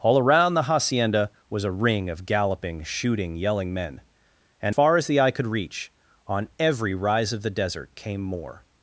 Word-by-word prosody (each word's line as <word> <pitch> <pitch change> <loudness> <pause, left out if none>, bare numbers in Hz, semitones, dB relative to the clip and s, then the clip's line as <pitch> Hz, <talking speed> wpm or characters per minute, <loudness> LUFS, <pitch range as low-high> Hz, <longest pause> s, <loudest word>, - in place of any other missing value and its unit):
All 115 +4 +5
around 160 +7 +6
the 160 - +4
hacienda 115 -9 +2 0.2
was 105 -2 -4
a 105 - -1
ring 100 -1 0
of 85 +2 -9
galloping, 95 -5 -1
shooting, 95 +1 -2
yelling 95 0 -2
men; 90 -7 -7 0.6
and 105 0 -1
far 145 +9 +5
as 165 -2 +2
the 145 -2 +3
eye 130 -1 +5
could 115 - -4
reach, 110 -7 -5 0.3
on 100 +2 -3
every 135 -12 +1
rise 105 +4 0
of 105 - -6
the 110 - -3
desert, 95 -3 -5
came 100 -2 -8
more. 90 -3 -9
105 Hz, 185 wpm, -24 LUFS, 95-120 Hz, 0.6 s, around